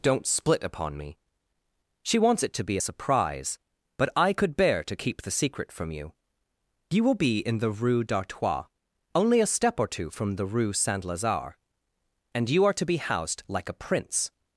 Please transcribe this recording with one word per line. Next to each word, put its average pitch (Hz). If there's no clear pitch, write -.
Don't 135
split -
upon 78
me. 73
She -
wants 226
it 123
to -
be 95
a 92
surprise; 87
but 135
I 185
could 175
bear 123
to 101
keep -
the -
secret -
from 82
you. 76
You 208
will 262
be 120
in 113
the 110
Rue 120
d'Artois, 95
only 233
a 214
step -
or 110
two 80
from 101
the 98
Rue 107
Saint 98
Lazare, 90
and 120
you 180
are 202
to 170
be 175
housed -
like 95
a 104
prince! -